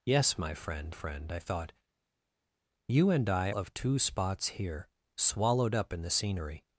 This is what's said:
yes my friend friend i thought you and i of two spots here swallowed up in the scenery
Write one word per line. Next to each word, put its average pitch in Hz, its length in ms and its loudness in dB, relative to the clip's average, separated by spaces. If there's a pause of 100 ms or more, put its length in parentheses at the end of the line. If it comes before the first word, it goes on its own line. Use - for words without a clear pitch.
yes 139 320 4
my 80 200 -4
friend 78 400 -8
friend 76 420 -8
i 85 80 -4
thought 82 320 -4 (1160)
you 156 220 6
and 135 180 4
i 95 260 2
of 101 200 -4
two 131 260 0
spots - 560 -2
here 85 320 -6 (300)
swallowed 117 580 2
up 104 180 0
in 87 80 -4
the 85 100 -4
scenery 82 540 -2 (140)